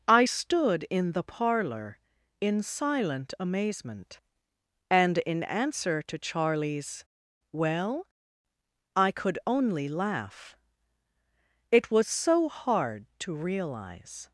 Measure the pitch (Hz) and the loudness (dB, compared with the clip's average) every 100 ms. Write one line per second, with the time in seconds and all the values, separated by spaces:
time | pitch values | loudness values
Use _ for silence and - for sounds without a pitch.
0 | - 233 247 - - 349 285 165 - 185 | 8 6 6 0 0 2 4 2 0 0
1 | 180 170 - - 233 226 170 110 107 - | 0 -2 -6 -2 0 2 0 -4 -10 -14
2 | _ _ _ _ 208 208 208 - 294 285 | _ _ _ _ 0 0 -2 -4 -2 0
3 | 185 135 135 - 180 190 208 202 123 104 | 0 -4 -8 -6 -4 -2 -2 -6 -10 -12
4 | 90 - _ _ _ _ _ _ _ 185 | -14 -20 _ _ _ _ _ _ _ 6
5 | 180 170 165 165 - 196 277 - 185 156 | 6 2 0 -4 -2 -2 -4 -4 -2 -4
6 | - 156 - 170 160 156 151 147 143 - | -4 -10 -6 -2 0 0 -2 -4 -8 -16
7 | - _ _ _ _ 151 160 165 196 285 | -20 _ _ _ _ -2 0 0 -2 -6
8 | 381 _ _ _ _ _ _ _ _ 190 | -10 _ _ _ _ _ _ _ _ 2
9 | 190 - 196 165 - 262 247 165 143 156 | 2 2 -4 -2 -2 0 2 0 -2 -2
10 | 202 160 98 - - - _ _ _ _ | -2 -4 -6 -14 -20 -20 _ _ _ _
11 | _ _ _ _ _ _ _ 233 - 220 | _ _ _ _ _ _ _ 4 4 2
12 | 226 - - 339 311 - - 208 127 107 | 2 -2 2 2 2 -4 0 0 0 -6
13 | 104 _ - 151 170 196 170 117 95 87 | -14 _ -8 -4 -4 -2 -4 -6 -10 -12
14 | - - - | -16 -18 -18